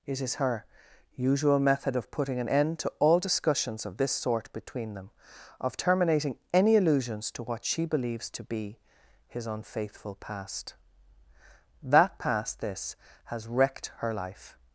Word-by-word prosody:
It 135 -1 -4
is 130 -1 -1
her, 130 -6 -1 0.5
usual 140 +2 +3
method 135 -1 +2
of 125 -4 -3
putting 135 -3 -2
an 120 - -2
end 150 +5 +2
to - - -3
all 160 +3 +7
discussions 150 - +1
of 100 -2 -8
this 135 -1 +1
sort 115 -2 -1
between 115 -4 -7
them 95 +2 -12 0.5
of 130 -1 -3
terminating 165 -7 +2 0.2
any 210 +5 +7
allusions 130 - +2
to 120 - -7
what 115 0 -6
she 165 - +1
believes 120 -8 -2
to - - -8
be 110 -1 -7 0.5
his 120 -1 -7
unfaithful 110 -2 -7
past 100 -1 -8 1.1
that - - +6
past - - -1
this - - -5 0.3
has 115 -1 -7
wrecked 135 +3 +1
her 115 -1 -2
life. 95 -2 -9
125 Hz, 150 wpm, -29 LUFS, 110-145 Hz, 1.1 s, all